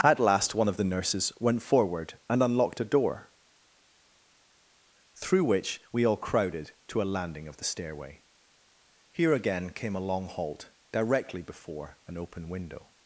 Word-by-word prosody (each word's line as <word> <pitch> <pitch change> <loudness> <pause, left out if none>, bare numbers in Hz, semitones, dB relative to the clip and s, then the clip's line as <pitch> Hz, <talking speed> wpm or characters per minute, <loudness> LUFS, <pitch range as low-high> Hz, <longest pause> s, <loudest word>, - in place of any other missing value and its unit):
At - - +8
last 100 +1 +5
one 110 0 +3
of 100 - 0
the 100 -3 +1
nurses 95 +1 +1
went 120 0 +2
forward 85 -7 +2
and 120 +3 +3
unlocked 125 0 +3
a 120 - -1
door, 140 +5 +1 1.9
through 185 0 +2
which 95 - +1
we 120 0 +2
all 110 -3 +4
crowded 85 -7 -1 0.2
to 110 - -1
a 95 -1 -2
landing 85 -5 -5
of 75 - -16
the - - -9
stairway. 80 -4 -5 0.9
Here 165 -2 +3
again 90 -9 -1
came 105 -2 -5
a 95 0 -4
long 95 0 -2
halt 90 - -8 0.2
directly 110 -4 0
before - - -12
an 85 -1 -10
open 85 -1 -11
window. 90 -3 -10
95 Hz, 155 wpm, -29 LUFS, 90-115 Hz, 1.9 s, At